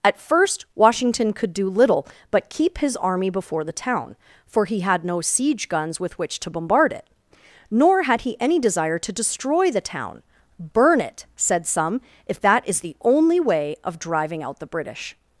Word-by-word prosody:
At 200 - +4
first 375 +5 +2
Washington 225 0 +3
could 215 -2 -5
do 195 +1 -2
little 235 +8 +3 0.2
but - - +1
keep 340 +4 -1
his 285 -4 -1
army 185 +1 -1
before 175 -4 -4
the 165 +2 -9
town, 250 +6 -4 0.3
for 220 -2 +1
he 220 0 -4
had 180 -2 0
no 175 -1 -3
siege 255 - +1
guns 160 -1 -3
with 180 -1 -7
which - - -5
to - - -8
bombard 165 - +2
it. - - -11 0.6
Nor 345 - +5
had 235 -6 +2
he 245 -4 -5
any 320 +8 +2
desire 170 - 0
to 215 +6 -7
destroy 285 - +1
the - - -1
town." - - -9 0.4
Burn 230 - +4
it," - - -11
said 175 -4 +1
some, 170 +10 0 0.2
"if - - -6
that 200 -1 +4
is 200 -4 0
the 165 -4 -11
only 315 +8 +4
way 150 - 0
of 180 -3 -7
driving 160 0 -3
out 140 -2 -10
the - - -11
British." - - -8
205 Hz, 185 wpm, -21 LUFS, 170-260 Hz, 0.6 s, Nor